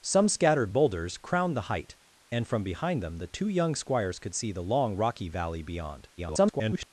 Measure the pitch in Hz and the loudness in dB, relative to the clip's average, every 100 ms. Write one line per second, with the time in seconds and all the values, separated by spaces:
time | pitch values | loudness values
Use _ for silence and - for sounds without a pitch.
0 | - 190 208 - 160 151 107 110 147 90 | 4 4 4 4 4 4 2 4 4 2
1 | 85 - - 180 180 127 - 92 - - | -6 -8 -2 0 0 -2 -2 -4 -4 -18
2 | _ _ _ 117 113 113 95 87 170 156 | _ _ _ -4 0 -2 -2 -2 -2 -2
3 | 82 82 87 - 208 180 170 147 - 127 | -4 -6 -8 -4 -2 2 2 0 0 0
4 | 95 - 101 - 113 92 90 131 120 95 | 0 -4 -8 -6 -4 -4 0 2 2 2
5 | 113 - 90 87 85 82 80 85 78 71 | 0 -2 -6 -4 -4 -4 -6 -6 -8 -10
6 | - - 85 78 202 - 110 180 - | -16 -10 -4 2 2 2 -2 -2 -4